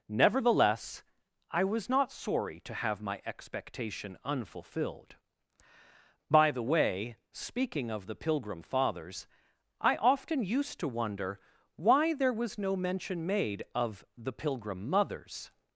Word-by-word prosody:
Nevertheless, 115 - +4 0.5
I 175 - +3
was 205 +2 -1
not 265 0 +3
sorry - - -3
to - - -10
have 105 -1 -2
my 100 -1 -4
expectation 105 -5 -7
unfulfilled. 125 - -5 1.1
By 155 0 +8
the 125 -4 -4
way, 115 - +1
speaking 160 - -3
of 105 -3 -6
the 110 - -6
Pilgrim 125 - -2
Fathers, 90 -5 -2 0.5
I - - +5
often 270 +3 +3
used 270 +9 -1
to 165 - -1
wonder 100 -6 -3 0.4
why 285 - +5
there 265 -4 +2
was 230 -2 -3
no 195 -1 0
mention 180 -2 -2
made 175 - 0
of 115 -6 -2
the 120 +2 -5
Pilgrim 115 -9 -4
Mothers. 200 +5 -1
145 Hz, 125 wpm, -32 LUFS, -, 1.1 s, By